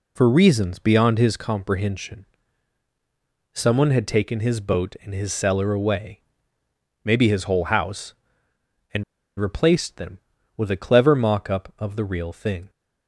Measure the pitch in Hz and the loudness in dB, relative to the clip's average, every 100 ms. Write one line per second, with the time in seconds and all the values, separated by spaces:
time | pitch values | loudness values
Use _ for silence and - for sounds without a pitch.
0 | _ - 120 139 196 117 90 92 110 110 | _ 2 4 6 6 4 -2 -2 2 4
1 | 117 113 117 104 - 107 95 95 101 95 | 4 4 0 0 -6 -6 -4 -4 -2 -6
2 | - - 98 _ _ _ _ _ _ _ | -12 -18 -20 _ _ _ _ _ _ _
3 | _ _ _ _ _ - 117 120 147 127 | _ _ _ _ _ -2 0 2 2 2
4 | 107 110 104 113 113 117 101 90 90 - | 0 -2 -2 -4 -2 -4 -2 -2 -2 -8
5 | 104 98 101 - 101 95 101 101 104 101 | -10 -8 -6 -2 0 0 -2 -2 -2 -2
6 | - - _ _ _ _ _ _ _ _ | -6 -20 _ _ _ _ _ _ _ _
7 | 107 117 117 101 - 92 87 110 85 104 | -2 2 2 0 0 -2 2 0 0 -10
8 | - _ _ _ _ _ _ _ _ 104 | -16 _ _ _ _ _ _ _ _ -8
9 | 101 _ _ - 98 - 165 170 - - | -8 _ _ -8 -8 0 2 2 -2 -12
10 | 87 95 _ _ _ - 104 98 - 120 | -14 -14 _ _ _ -8 -4 -4 4 4
11 | 131 139 110 104 - 95 - _ 110 107 | 6 2 2 0 -2 -6 -6 _ -8 -6
12 | 101 90 85 - 110 90 98 _ _ _ | -6 -6 -6 -6 -6 -6 -12 _ _ _